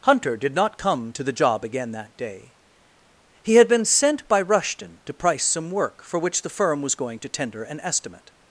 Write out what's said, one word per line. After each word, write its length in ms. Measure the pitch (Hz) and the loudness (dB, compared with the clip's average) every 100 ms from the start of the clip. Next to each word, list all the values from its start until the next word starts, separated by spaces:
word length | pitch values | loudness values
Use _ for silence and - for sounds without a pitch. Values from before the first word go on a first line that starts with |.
Hunter 340 | - 269 139 | 6 4 2
did 200 | 113 139 | -2 -2
not 220 | 143 208 - | 0 -2 -2
come 360 | 196 147 113 | -2 -2 -6
to 100 | 113 | -6
the 100 | 135 | -6
job 300 | 127 143 107 | 2 2 2
again 280 | 113 127 120 | -4 -6 -6
that 260 | 110 107 - | -10 -14 -12
day: 380 | 117 98 120 _ _ _ _ _ _ _ _ _ | -10 -12 -20 _ _ _ _ _ _ _ _ _
he 120 | - | 6
had 120 | 226 233 | 8 8
been 180 | 233 | 4
sent 420 | 220 - 285 294 - | 2 2 2 0 0
by 140 | 202 | 0
Rushton 600 | 185 202 - - 180 - | 4 0 0 -10 -14 -16
to 80 | - | -14
price 320 | 139 175 139 | -2 0 0
some 260 | - 170 165 | -2 -2 -4
work 320 | 196 131 - | -2 -2 -4
for 160 | - 175 | -6 -4
which 220 | 180 - | -2 -4
the 80 | 170 | -6
firm 320 | - 190 147 | -2 0 0
was 140 | 139 | -2
going 240 | - 123 113 | -4 -6 -8
to 100 | 139 | -10
tender 340 | - 127 107 | -6 -6 -8
an 160 | 110 151 | -12 -8
estimate. 500 | 180 - - 87 - _ _ | -4 -4 -6 -16 -20 _ _